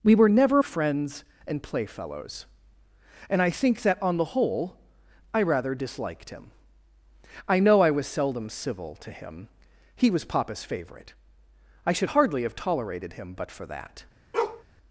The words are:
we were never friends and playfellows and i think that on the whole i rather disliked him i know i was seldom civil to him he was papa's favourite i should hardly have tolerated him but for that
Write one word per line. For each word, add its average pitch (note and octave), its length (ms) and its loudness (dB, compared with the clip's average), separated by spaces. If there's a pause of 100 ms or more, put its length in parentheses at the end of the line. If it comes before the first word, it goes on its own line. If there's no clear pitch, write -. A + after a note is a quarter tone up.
we G#3+ 120 8
were G#3+ 140 8
never C4+ 340 6
friends D3 640 -2 (220)
and C#3+ 160 -6
playfellows E2 840 -8 (800)
and F#3 140 2
i F3 80 2
think B3 320 0
that F#3+ 200 2
on F3+ 140 0
the E3 180 -2
whole D#3 420 -2 (580)
i A3 80 2
rather C3+ 320 0
disliked B2 560 -8
him - 220 -16 (960)
i F#3 120 2
know G#3 200 6
i E3 100 6
was C#3+ 160 0
seldom B2 440 -4
civil F2+ 460 -8
to - 160 -16
him F2 360 -14 (480)
he B3 140 4
was E3+ 140 -2
papa's A2+ 400 -4
favourite E2 500 -12 (720)
i F3 60 0
should F3 180 -2
hardly D3+ 360 2
have A2+ 120 -4
tolerated G2+ 580 -4
him F#2 200 -12
but F#2 180 -8
for F2+ 140 -12
that - 380 -12 (880)